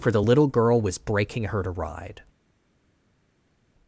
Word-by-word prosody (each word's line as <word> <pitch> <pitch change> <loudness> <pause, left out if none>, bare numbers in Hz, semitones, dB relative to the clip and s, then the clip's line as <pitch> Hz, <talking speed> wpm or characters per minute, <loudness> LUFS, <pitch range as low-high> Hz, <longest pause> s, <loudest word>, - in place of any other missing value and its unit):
For 120 - +1
the 110 -2 +1
little 120 +8 +4
girl 120 -2 +2
was 95 -5 0
breaking 105 - -3
her 100 0 -4
to 95 0 -6
ride! 90 - -11
110 Hz, 140 wpm, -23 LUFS, 100-120 Hz, -, little